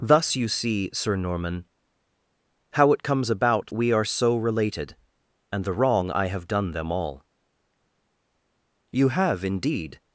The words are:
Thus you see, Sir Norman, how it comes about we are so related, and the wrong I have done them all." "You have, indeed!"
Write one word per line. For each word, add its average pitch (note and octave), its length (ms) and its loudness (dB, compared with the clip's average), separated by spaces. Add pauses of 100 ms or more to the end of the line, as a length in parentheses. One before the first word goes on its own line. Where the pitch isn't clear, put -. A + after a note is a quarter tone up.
Thus D3+ 340 4
you B2 120 -2
see, G#2+ 460 -2
Sir G#2 220 -2
Norman, F2 500 -2 (1080)
how D3 180 6
it - 100 2
comes C3 300 0
about A2 400 2
we A#2 200 0
are A2 140 2
so A#2+ 320 0
related, A2 580 -2 (560)
and G2+ 140 -4
the F#2+ 80 -2
wrong G#2 360 2
I F#2+ 200 -2
have F2+ 180 -6
done G2+ 240 -2
them D#2+ 220 -4
all." D#2+ 320 -6 (1700)
"You C3+ 160 4
have, C3 360 0
indeed!" F#2+ 560 -4 (140)